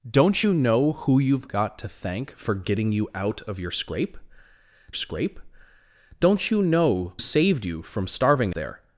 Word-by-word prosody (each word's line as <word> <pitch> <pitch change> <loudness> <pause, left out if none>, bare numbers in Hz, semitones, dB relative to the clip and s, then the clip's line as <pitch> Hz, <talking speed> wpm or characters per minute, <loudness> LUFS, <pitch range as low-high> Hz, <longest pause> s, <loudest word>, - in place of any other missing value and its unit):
"Don't 180 - +4
you 210 -3 +3
know 135 0 +3
who 135 -4 +2
you've 135 -1 +1
got 105 0 -2
to - - -9
thank 115 +11 -7
for 110 - -3
getting 105 +3 -1
you 105 0 -1
out 100 +3 -4
of 105 -3 -9
your 90 -1 -7
scrape - - -3 0.8
scrape? - - -4 0.8
Don't 185 +2 +4
you 215 -2 +2
know 160 - +2
saved 135 - +3
you 80 -1 -6
from 95 0 -6
starving 125 -5 +3
there? 85 - -8
120 Hz, 160 wpm, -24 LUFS, 100-155 Hz, 0.8 s, Don't